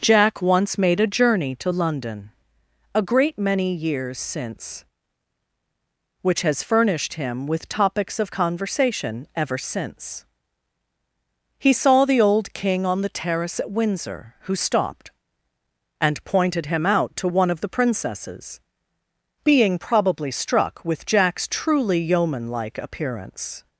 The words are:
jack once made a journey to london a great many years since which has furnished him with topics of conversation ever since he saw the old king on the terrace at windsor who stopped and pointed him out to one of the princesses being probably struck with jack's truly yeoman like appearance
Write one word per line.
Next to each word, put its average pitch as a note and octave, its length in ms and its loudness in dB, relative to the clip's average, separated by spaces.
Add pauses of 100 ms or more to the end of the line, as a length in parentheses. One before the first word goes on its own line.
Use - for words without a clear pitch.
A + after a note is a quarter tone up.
jack G#3+ 400 4
once F#3 380 2
made F3+ 200 2
a G#3+ 60 4
journey G#3 520 0
to - 120 -4
london C3+ 640 -4 (640)
a A3 60 2
great C4 360 0
many G3 380 0
years C#3 420 -4
since - 680 -10 (1400)
which F3+ 220 0
has D#3 200 0
furnished A3 520 2
him C3 320 -4
with D#3+ 200 -2
topics G3+ 500 0
of G#3 140 -2
conversation F3 1040 -2
ever C#3+ 220 -2
since - 680 -8 (1300)
he C#4 160 4
saw C4+ 320 6
the C4 160 4
old G#3 320 4
king F#3 320 0
on F#3 160 0
the G3 80 -2
terrace E3+ 500 -4
at - 120 -6
windsor F#3 720 -4
who F#3+ 120 -2
stopped - 560 -2 (880)
and D3+ 240 0
pointed F3+ 440 0
him D#3+ 180 0
out F#3 320 0
to - 100 -2
one F3+ 240 2
of E3+ 100 -2
the G3 140 -6
princesses D#3 840 -4 (840)
being A3 360 4
probably F3+ 500 2
struck - 540 -2
with E3 240 -2
jack's F#3 420 0
truly A#3+ 520 0
yeoman D#3+ 480 0
like A#2 280 -6
appearance - 880 -8 (160)